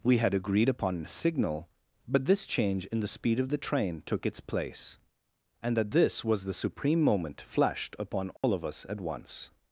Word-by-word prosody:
We 125 0 +6
had 115 -4 +2
agreed 100 +5 +3
upon 95 -10 -1
a - - -12
signal 85 - 0 0.4
but 130 +2 +2
this 195 +4 +4
change 95 -2 0
in 115 +3 -2
the 105 - -1
speed 115 +3 +1
of 130 +1 0
the 150 - +1
train 100 - -1
took - - -2
its - - -2
place, - - -4 0.6
and 120 0 0
that 110 -2 +1
this - - +4
was 110 -3 +1
the 95 0 -3
supreme 150 - +1
moment 85 - +2
flashed - - 0
upon 95 0 -3
all 125 0 0
of 90 - -2
us 75 0 -4
at 105 +1 -5
once. 80 -5 -3
105 Hz, 200 wpm, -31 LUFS, 95-130 Hz, 0.6 s, We